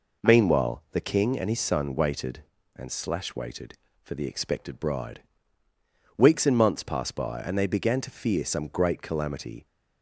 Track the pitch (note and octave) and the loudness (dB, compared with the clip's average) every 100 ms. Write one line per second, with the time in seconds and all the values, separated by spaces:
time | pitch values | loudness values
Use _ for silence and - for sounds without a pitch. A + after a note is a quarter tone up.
0 | _ _ - A#2 G2 D2 A#1+ A#1 _ - | _ _ 6 6 8 4 2 -4 _ -4
1 | - G2+ A2 C3 F#2+ A#2 - D#2+ C#2+ C2+ | 0 0 0 0 -2 -2 0 0 0 0
2 | D2+ C#2 C2 C#2 - _ _ - B1+ - | 0 0 -6 -8 -16 _ _ -16 -10 -8
3 | - E2+ - - A#1+ - A1+ - _ _ | -6 -6 -6 -8 -10 -10 -16 -18 _ _
4 | - C#2 C#2 - - D2 - C2 D#2 C2+ | -12 -6 -6 -6 -4 -4 -6 -6 -4 -4
5 | A#1 - _ _ _ _ _ _ _ _ | -6 -12 _ _ _ _ _ _ _ _
6 | _ - C3 D#3+ D3 A#2+ G#2+ D2 - C#2 | _ 6 6 8 0 4 4 2 -6 -6
7 | B1 - A#1 A#1 A1 G2 G2 G2 A2+ C3 | -6 -6 -6 -6 -6 -2 -2 0 0 -2
8 | - - A#2 F2+ - D#2+ D2+ - F2 E2 | -6 -6 -2 -2 -2 -4 -6 -2 -2 -2
9 | - D#2 D2+ C#2+ A#1 A1+ _ _ _ _ | -6 -4 -4 -6 -10 -14 _ _ _ _